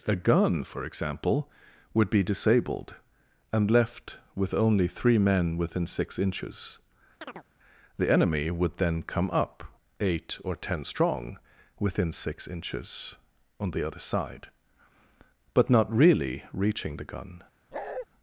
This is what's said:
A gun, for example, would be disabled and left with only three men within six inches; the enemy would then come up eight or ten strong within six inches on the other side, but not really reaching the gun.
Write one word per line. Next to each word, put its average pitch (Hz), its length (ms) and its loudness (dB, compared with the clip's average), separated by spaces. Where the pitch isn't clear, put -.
A 101 80 2
gun, 113 480 2
for 67 200 -8
example, 82 640 -2
would 107 160 4
be 101 140 4
disabled 92 720 2
and 104 160 2
left - 480 0
with 95 180 0
only 98 340 4
three 117 320 2
men 92 380 2
within 85 280 -2
six - 320 -4
inches; - 640 -4
the 92 140 2
enemy 82 400 2
would 85 240 0
then 82 260 0
come - 300 -2
up - 320 -2
eight 90 440 -2
or 90 120 -4
ten 78 280 -6
strong 69 560 -4
within 92 320 0
six - 340 -6
inches - 720 -8
on 95 120 -2
the 80 120 -2
other 76 140 -6
side, 69 520 -6
but 123 120 6
not 113 240 4
really 104 520 4
reaching 92 440 -2
the 78 120 -10
gun. 85 320 -12